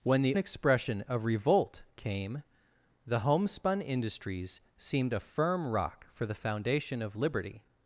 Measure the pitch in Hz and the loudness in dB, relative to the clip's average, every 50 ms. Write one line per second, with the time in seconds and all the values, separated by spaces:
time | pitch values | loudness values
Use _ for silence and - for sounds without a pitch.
0 | _ 127 131 135 139 131 139 196 180 - - - - 143 131 120 - - 110 98 | _ 4 4 4 4 4 2 2 0 -2 -6 0 4 4 4 4 2 -2 -4 -4
1 | 104 - 127 117 110 113 113 107 101 139 185 196 131 - - - - _ _ - | -4 -2 -2 0 2 2 0 2 4 6 6 6 4 0 -6 -20 -20 _ _ -8
2 | - 107 98 98 98 98 120 147 - _ _ _ _ _ _ _ _ _ _ _ | -6 -4 -4 -4 -4 -6 -8 -10 -10 _ _ _ _ _ _ _ _ _ _ _
3 | _ 117 117 113 104 139 147 170 202 202 - - - 185 190 202 170 127 135 127 | _ -2 -2 0 2 2 2 2 2 0 -2 -2 -2 -2 -2 0 -2 -2 -2 0
4 | 117 110 - - - 98 95 90 90 90 - - _ _ _ - - - - 139 | 0 -2 -4 -6 -6 -6 -6 -6 -6 -8 -10 -12 _ _ _ -10 -6 -2 0 0
5 | 127 127 117 98 - - - - 151 175 185 180 160 127 110 101 87 73 - - | 0 0 -2 -2 -4 -4 -2 0 0 0 0 -2 -2 0 0 0 0 -2 -6 -12
6 | - - _ - 120 104 104 - - 110 107 104 101 117 135 147 - - 135 120 | -20 -20 _ -6 -4 -4 -4 -4 -4 -4 -4 -2 0 0 0 0 0 -4 -6 -4
7 | 110 104 101 104 131 160 135 107 87 98 104 110 _ _ _ _ _ | -6 -6 -4 -2 -2 0 0 -2 -4 -4 -10 -14 _ _ _ _ _